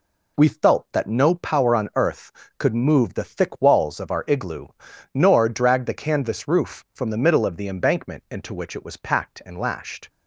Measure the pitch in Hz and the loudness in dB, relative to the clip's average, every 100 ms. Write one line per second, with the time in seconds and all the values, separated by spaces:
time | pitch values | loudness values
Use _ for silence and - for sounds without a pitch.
0 | _ _ _ - 151 - 190 98 - 98 | _ _ _ 2 2 4 2 2 0 -4
1 | - 117 147 175 - 147 123 117 104 135 | -2 2 2 2 -2 0 2 2 0 0
2 | 95 - - _ - _ 131 113 135 151 | -2 -2 -20 _ -20 _ -2 0 2 2
3 | 110 - 101 - 185 - 139 117 80 - | 2 -2 -8 -2 -4 2 4 4 2 -6
4 | 92 85 - 143 98 76 69 _ - - | -4 -4 -2 -2 -2 -10 -12 _ -20 -20
5 | - 131 180 135 113 113 123 131 123 - | -10 2 4 4 2 0 2 2 -2 -6
6 | - 151 117 - - 170 120 - _ - | -4 -2 -2 -6 -2 -2 -2 -10 _ -8
7 | 117 110 156 151 104 85 98 95 131 170 | -4 0 2 2 0 -4 -6 -2 0 -2
8 | - 82 _ 95 - 92 85 - - - | -6 -14 _ -12 -10 -10 -8 -10 -12 -14
9 | - 135 - - - 87 120 - - - | -4 -4 -4 -16 -14 -8 -6 -6 -12 -16
10 | - _ | -20 _